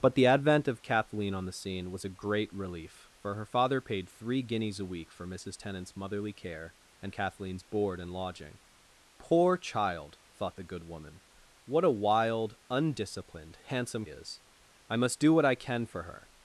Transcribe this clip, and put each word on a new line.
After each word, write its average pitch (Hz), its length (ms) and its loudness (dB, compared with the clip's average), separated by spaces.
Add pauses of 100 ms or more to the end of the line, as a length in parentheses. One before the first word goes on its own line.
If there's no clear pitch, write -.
But 131 140 6
the 131 100 8
advent 143 420 6
of 123 140 -4
Kathleen 107 540 0
on 92 100 -4
the 92 60 -6
scene 92 400 -6
was 95 120 -8
a 98 60 -6
great 104 420 -2
relief, 90 680 -10
for 101 160 -6
her 107 100 -8
father 127 340 2
paid 95 300 -4
three 123 320 -2
guineas 110 380 -2
a 98 60 -4
week 87 260 -8
for 90 160 -12
Missus 92 300 -10
Tennant's 95 420 -10
motherly 101 340 -6
care 85 440 -12 (280)
and 98 100 -8
Kathleen's 95 560 -4
board 101 340 0
and 87 140 -8
lodging. 90 480 -8 (580)
"Poor 175 380 4
child!" 87 640 -4 (140)
thought 92 220 -4
the 98 80 -12
good 85 220 -10
woman. 80 360 -14 (440)
"What 147 180 2
a 175 80 6
wild, 113 640 2 (160)
undisciplined, 107 920 -4
handsome 123 400 -4
is! - 360 -14 (480)
I 113 60 0
must 120 240 2
do 156 140 8
what 160 120 6
I 135 80 6
can 120 320 -2
for 92 160 -8
her." - 300 -14 (140)